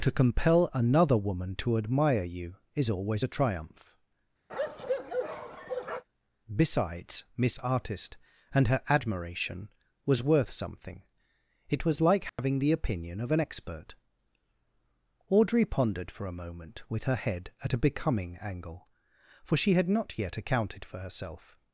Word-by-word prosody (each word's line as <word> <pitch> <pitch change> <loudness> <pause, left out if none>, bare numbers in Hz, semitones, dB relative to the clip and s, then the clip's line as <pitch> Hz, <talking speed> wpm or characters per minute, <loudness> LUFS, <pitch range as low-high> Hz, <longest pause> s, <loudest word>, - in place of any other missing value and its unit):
To 135 - +3
compel 165 +6 +4
another 130 +3 +5
woman 95 -2 -5
to 115 +4 +1
admire 125 +1 +2
you 90 0 -10 0.2
is 145 -5 +3
always 105 +2 0
a 130 - +5
triumph; 105 - -4 2.5
besides, 95 - +2
Miss 125 +1 +4
artist, 125 -6 -2 0.4
and 135 -4 +4
her 130 0 +3
admiration 95 - -1 0.4
was 135 -4 +5
worth 145 -4 +3
something - - -2 0.7
it 145 - -2
was 160 -3 +5
like 180 +4 +4
having 135 +2 -3
the 145 +3 +2
opinion 95 - -3
of 120 +6 -2
an 160 - +3
expert. 155 - -2 1.4
Audrey 225 +3 +5
pondered 105 - -2
for 100 - -9
a 90 -1 -9
moment, 85 -2 -12
with 110 -1 -4
her 130 - +1
head 95 -5 -5
at 135 - -3
a 130 - +1
becoming 105 -10 -1
angle, 90 -4 -11 0.6
for 160 - 0
she 195 +5 +5
had 185 0 +3
not 210 - -1
yet 100 -3 -4
accounted 110 -5 -3
for 90 - -12
herself. 95 0 -4
120 Hz, 135 wpm, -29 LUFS, 95-145 Hz, 2.5 s, another